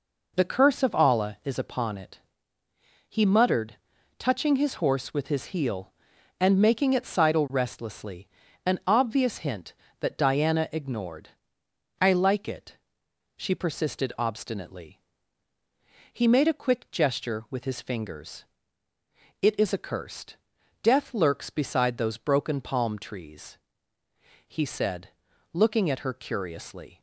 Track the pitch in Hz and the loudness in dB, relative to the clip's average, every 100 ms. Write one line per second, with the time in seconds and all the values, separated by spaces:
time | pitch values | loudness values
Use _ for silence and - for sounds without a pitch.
0 | _ _ _ - 180 - 285 - 247 160 | _ _ _ -2 0 4 4 4 0 4
1 | 147 120 104 104 143 131 - - 117 101 | 4 4 0 -4 -6 -4 -4 -2 -4 -4
2 | 95 - _ _ _ _ _ _ _ _ | -12 -20 _ _ _ _ _ _ _ _
3 | _ - 202 208 240 127 110 - _ _ | _ 0 4 4 4 2 -2 -14 _ _
4 | _ _ - 247 294 277 285 - 151 135 | _ _ -2 0 2 2 0 0 0 0
5 | - 147 - 139 - 180 131 95 - _ | -2 -6 -2 -4 -2 -2 -2 -4 -8 _
6 | _ _ _ _ 190 190 208 226 277 262 | _ _ _ _ 2 6 4 4 2 0
7 | - - 156 156 143 131 123 - 113 - | -2 2 2 4 2 0 -2 -4 -10 -8
8 | 107 90 - _ _ _ - 180 - 226 | -10 -12 -14 _ _ _ -2 -2 2 2
9 | 247 269 254 - 156 104 - _ _ _ | 2 0 0 -2 -6 -6 -10 _ _ _
10 | 139 - 139 139 156 160 160 160 135 113 | -6 0 0 2 2 2 0 -4 -6 -6
11 | 90 80 - _ _ _ _ _ _ _ | -6 -8 -16 _ _ _ _ _ _ _
12 | 190 180 190 202 156 90 - - _ _ | 2 4 2 0 -4 -10 -12 -20 _ _
13 | _ _ _ _ - 180 170 - 151 - | _ _ _ _ -4 -2 -2 -2 -4 -2
14 | 131 - 117 110 - 107 82 92 80 - | -6 -2 -4 -4 -8 -8 -8 -12 -14 -18
15 | _ _ _ _ _ _ _ _ _ _ | _ _ _ _ _ _ _ _ _ _
16 | _ - 233 247 302 - - 247 _ - | _ 0 4 4 4 0 -2 -2 _ 0
17 | 143 - - 110 110 127 135 127 - 117 | 0 0 -6 -6 -6 -6 -6 -6 -6 -4
18 | 101 76 76 - _ _ _ _ _ _ | -4 -10 -14 -18 _ _ _ _ _ _
19 | _ _ _ _ 202 208 214 - - 98 | _ _ _ _ 0 2 0 0 -4 -6
20 | 69 - - - _ _ _ _ 220 269 | -6 -16 -18 -20 _ _ _ _ 2 2
21 | - 226 151 139 - - 139 135 123 123 | 2 2 2 2 -4 -4 0 2 2 2
22 | 113 110 - 143 - 139 - 131 117 107 | -2 -2 0 2 2 -4 -2 0 0 -4
23 | - 98 78 76 - - _ _ _ _ | -8 -12 -12 -16 -20 -20 _ _ _ _
24 | _ _ _ _ _ - 147 - 110 90 | _ _ _ _ _ -4 -4 -2 -2 -4
25 | - _ _ _ _ 170 220 226 180 131 | -12 _ _ _ _ 2 2 4 0 0
26 | 135 123 - 107 92 85 - 92 76 - | -4 -6 -4 -4 -4 -8 -12 -14 -14 -18